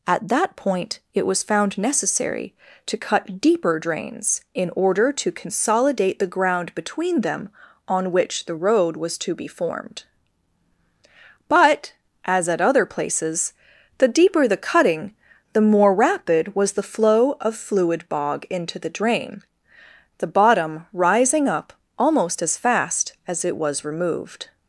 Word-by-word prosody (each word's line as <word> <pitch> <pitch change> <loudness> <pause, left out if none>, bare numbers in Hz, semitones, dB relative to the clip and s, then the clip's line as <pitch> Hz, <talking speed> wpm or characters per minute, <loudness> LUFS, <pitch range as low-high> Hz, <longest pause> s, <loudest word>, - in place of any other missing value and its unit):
At - - 0
that 385 - +1
point 190 -3 -4
it 200 - 0
was 190 0 +1
found 205 -1 0
necessary 260 +8 0 0.3
to - - -3
cut 195 -2 -3
deeper 310 - +2
drains 215 +8 -2
in 180 -2 -3
order 190 +8 +2
to 290 +6 -3
consolidate 230 - 0
the 200 - 0
ground 180 -2 -2
between 315 - -3
them 210 -2 -5 0.4
on 185 -1 -1
which 180 - 0
the 170 - -7
road 175 -2 +1
was 165 +1 -5
to 175 -3 -4
be - - -10
formed. - - -8 1.4
But, 300 -2 +5 0.3
as 185 -1 +1
at 170 0 -1
other 265 +6 +4
places, 160 +1 -2 0.4
the 260 - +5
deeper 320 - +4
the 195 - +1
cutting 210 - +1 0.4
the 220 - +2
more 205 -2 +6
rapid 195 - +1
was 200 0 +1
the 205 - -3
flow 225 +7 +3
of 220 +2 -2
fluid 175 -7 -2
bog 145 -1 -4
into 175 -3 -6
the 160 - -7
drain, 210 0 -2 0.8
the 185 - -3
bottom 165 -5 +3
rising 250 - +3
up - - -4 0.2
almost 275 - +1
as 165 - +1
fast 240 -3 0
as 175 -2 -3
it 175 - -3
was 150 -2 -3
removed. 160 +3 -6
195 Hz, 145 wpm, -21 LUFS, 175-235 Hz, 1.4 s, more